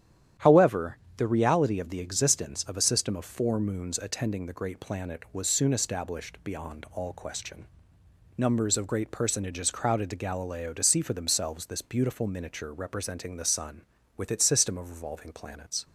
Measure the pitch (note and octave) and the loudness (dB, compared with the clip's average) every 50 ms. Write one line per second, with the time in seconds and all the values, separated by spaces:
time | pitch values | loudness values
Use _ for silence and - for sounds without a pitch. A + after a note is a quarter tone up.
0 | _ _ - _ - _ - - - D3+ D3+ F3 F#3 C#3 A2 F2+ E2 E2+ - - | _ _ -20 _ -20 _ -20 6 8 10 12 12 10 8 6 0 -4 -4 -8 -12
1 | - - - - B2 G#2+ A#2 A2+ A2+ A#2+ D#3+ F3 D3+ A#2 G#2 F#2 F2 E2 F#2+ F2+ | -20 -20 -4 -2 0 2 4 6 6 6 6 4 4 2 2 -2 -2 -4 -6 -8
2 | F2+ F2 F#2 - C3+ C#3 - - E2 D2 C2+ - - - F#2 G2 - - A#2+ A2 | -6 -4 0 2 4 4 4 2 0 -8 -6 -8 -8 -6 -2 0 2 2 2 2
3 | - - G2+ F2 - - - - A#2+ A#2 A2+ G#2+ G#2+ G2+ G2 F#2 F2+ F2 F2 - | 0 -2 -4 -4 -6 -10 -4 -2 0 0 2 2 0 0 -2 -2 -4 -4 -6 -6
4 | G2+ G2+ - - B2 A2 G2+ F#2+ F2+ F2 F2 - G2+ F#2+ F2+ - - - G#2+ F#2+ | -6 -6 -4 -4 -2 -2 -2 -4 -6 -8 -6 -6 -6 -6 -6 -10 -8 -8 -6 -6
5 | F#2 F2+ E2 - - - - F#2+ F#2+ - - - C#3 C#3 C3+ A#2 - - G2+ F2+ | -6 -8 -10 -10 -12 -10 -8 -4 -2 0 2 2 4 4 4 2 0 -2 -2 -6
6 | F2 F2 E2+ D#2+ - - - - - G#2 F#2 D#2+ E2 D#2+ D#2 D#2 D2+ - - F2+ | -4 -6 -6 -8 -8 -12 -16 -10 -8 -8 -8 -6 -8 -10 -12 -12 -16 -10 -8 -6
7 | F2+ F2+ E2+ - - C#2+ - - - - - - - - - - - _ _ _ | -6 -6 -8 -10 -12 -10 -10 -8 -10 -10 -14 -14 -18 -20 -20 -20 -20 _ _ _
8 | _ - - _ - - - - B2 B2 A#2+ A2+ A2 G#2+ G2+ A2+ G2+ - A#2 A2 | _ -20 -20 _ -20 -12 -4 0 2 2 4 2 2 2 0 0 0 -2 -2 -2
9 | A2 - - - A#2+ A2 - G#2 G2 F#2 E2+ F2 F2+ - - - - A#2+ A#2 A2 | -2 -4 -2 -2 -2 -2 0 -2 -4 -4 -6 -2 -4 -4 -2 0 2 2 2 2
10 | G#2 F2 G2+ F2+ G2+ F#2+ F#2 F#2 F#2 F2+ F2 E2+ E2+ E2 D#2+ - F2 - - E2+ | 0 -4 -4 -6 -4 -4 -4 -4 -4 -6 -6 -6 -6 -6 -4 2 4 4 4 4
11 | E2 - G#2+ F2 E2+ E2 - - F2+ D#2+ D#2+ E2 - - F2+ - - _ - A#2+ | 4 2 0 0 2 0 0 2 0 -4 -4 -8 -8 -8 -8 -8 -8 _ 0 2
12 | B2+ B2+ - - A#2+ G2+ F#2 F2+ E2+ D#2+ - - - D2+ D2 D#2+ F#2 F2 - G2+ | 2 2 0 -2 -2 -2 -2 -4 -6 -8 -8 -10 -10 -10 -8 -8 -8 -6 -4 -6
13 | - - F#2 E2+ - F2+ F2+ E2+ E2 - - - D#2 D2+ D2 D#2 - _ _ _ | -4 -4 -6 -6 -8 -8 -8 -4 0 0 0 0 -4 -10 -12 -16 -20 _ _ _
14 | _ _ _ - F#2+ - A2+ - - - D3+ C3 - - F#2 F2+ F2 F2 E2+ E2 | _ _ _ -8 -4 -4 0 2 4 4 6 4 4 2 0 -6 -8 -10 -12 -10
15 | E2 D2+ D2+ - - D#2+ D#2+ - - D2 C#2+ D2 C#2+ - - - - _ | -8 -8 -8 -10 -12 -16 -16 -14 -14 -14 -14 -16 -14 -10 -10 -10 -8 _